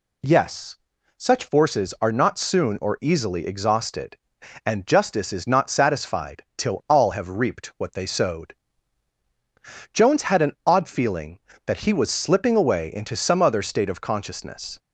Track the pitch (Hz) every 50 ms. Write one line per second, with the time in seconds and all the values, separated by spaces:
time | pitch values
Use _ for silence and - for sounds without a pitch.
0 | _ _ _ _ - 135 165 143 90 - - - - - - _ _ _ _ _
1 | _ _ _ _ - - 254 247 - - - 147 156 151 - 110 95 92 - _
2 | 110 113 110 120 151 202 - - - - - 185 156 113 101 - - 107 101 -
3 | - 143 180 156 117 98 90 87 - - 98 98 98 107 107 113 113 - - 78
4 | 67 - - _ _ _ _ _ - - - - _ 110 110 98 95 - 151 190
5 | 202 - - 107 95 - 104 90 - 117 127 131 - - - - 139 151 147 120
6 | - - - 85 76 71 71 - _ _ _ - - 123 98 - _ - 151 143
7 | 120 98 90 107 92 90 92 101 123 107 - - - - _ _ 95 87 _ 98
8 | 92 92 - - 113 92 85 80 80 - - _ _ _ _ _ _ _ _ _
9 | _ _ _ _ _ _ _ _ _ _ _ _ _ - - - - _ _ -
10 | 214 262 302 294 - - 196 175 156 139 - _ _ 170 170 190 160 - - -
11 | 123 110 92 82 76 78 87 _ _ _ - _ _ - 104 - - 208 208 156
12 | 113 - - - - - 175 190 - 247 226 220 175 123 98 85 80 78 - 104
13 | 104 - 113 101 - - 175 185 180 147 110 104 98 - - 120 104 92 90 -
14 | - - 110 104 - - - - - - - - - - - _ _ _